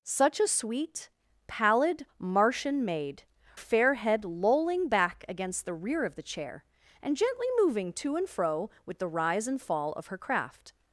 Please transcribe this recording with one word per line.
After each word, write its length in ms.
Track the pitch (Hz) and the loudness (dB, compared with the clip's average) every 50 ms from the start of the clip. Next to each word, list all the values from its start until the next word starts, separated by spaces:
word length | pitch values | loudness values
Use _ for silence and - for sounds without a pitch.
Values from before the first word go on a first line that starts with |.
| _ | _
Such 360 | - - - 269 302 - - | -8 2 4 4 4 4 2
a 80 | 427 | 0
sweet, 640 | 403 - - - 220 233 262 311 - _ - - _ _ _ _ _ _ _ _ | 2 2 -2 -2 -4 -4 -4 -6 -6 _ -16 -16 _ _ _ _ _ _ _ _
pallid, 580 | - - - 226 208 220 240 285 339 320 320 277 _ _ | -14 -4 2 4 6 6 6 4 2 0 -2 -8 _ _
Martian 680 | _ - 185 185 196 208 233 254 - - 285 285 277 247 | _ -6 0 4 6 4 4 4 0 -2 -2 0 0 0
maid, 400 | 196 170 156 147 139 139 - _ _ _ _ _ _ - | 0 -2 -2 -4 -6 -8 -12 _ _ _ _ _ _ -20
fair 400 | - - - 233 220 240 262 285 | -20 -4 2 4 4 6 4 2
head 300 | 226 208 226 214 220 208 | 2 2 0 0 0 0
lolling 640 | 180 170 175 185 214 262 302 320 339 359 359 370 277 | -6 -4 0 4 4 4 4 2 0 0 0 0 2
back 360 | 226 196 180 175 - _ - - | 4 2 2 2 0 _ -12 -12
against 360 | 185 175 190 185 180 - - | -8 -6 -6 -6 -6 -8 -6
the 80 | 185 | -8
rear 320 | 175 160 175 226 302 330 262 | -8 -6 -4 -4 -2 -2 -2
of 100 | 170 - | -4 -6
the 80 | - | -10
chair 420 | - - - - 147 131 - - _ _ _ _ _ _ _ _ | -12 -10 -10 -8 -8 -10 -12 -16 _ _ _ _ _ _ _ _
and 160 | - 277 294 | -4 -4 0
gently 300 | - 415 508 494 508 494 508 508 480 | 2 0 0 0 -2 -2 0 2 4
moving 340 | 415 339 226 208 185 175 | 4 4 2 0 -4 -4
to 240 | 170 - - 285 285 | -8 -6 -4 -4 -2
and 120 | 339 381 359 | -2 -4 -4
fro 420 | - - 180 160 156 156 190 220 _ _ _ | -2 0 0 0 0 -2 -4 -6 _ _ _
with 140 | - 180 _ | -14 -8 _
the 80 | 185 | -6
rise 400 | 175 160 170 160 165 170 208 220 | -4 -2 -2 0 0 0 0 -2
and 140 | 247 269 254 | -4 -6 -6
fall 320 | - - 170 151 147 151 | -2 -2 -2 -2 -2 -4
of 140 | - - - | -6 -6 -10
her 100 | - 190 | -10 -14
craft. 560 | 180 - - 254 202 123 - - _ _ - _ _ _ _ | -12 -6 -2 -2 -2 -2 -4 -12 _ _ -20 _ _ _ _